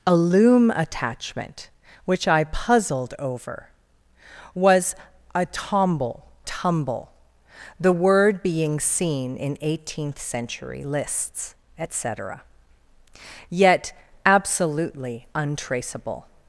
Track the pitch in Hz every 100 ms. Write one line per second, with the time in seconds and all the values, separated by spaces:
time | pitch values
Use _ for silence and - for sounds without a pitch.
0 | - 175 170 185 233 247 233 - 160 -
1 | 120 - - - 110 - - _ _ -
2 | - 180 - 160 156 - - 240 190 135
3 | 127 - 139 123 - - - _ _ _
4 | _ _ - - - 180 190 185 180 -
5 | - _ _ 180 180 - - 202 190 156
6 | 123 - - _ - - 185 165 131 113
7 | - _ _ _ _ - - - 180 175
8 | 190 196 208 190 185 160 156 151 - -
9 | 175 139 127 135 143 143 151 160 - -
10 | 147 139 - 120 117 - 127 131 139 143
11 | - - - - - _ _ - 165 -
12 | 123 107 98 - _ _ _ _ _ _
13 | _ - - - - 175 185 165 - -
14 | _ - 190 196 196 - 170 147 165 143
15 | 127 117 _ 160 147 147 - 127 - 120
16 | 113 123 - _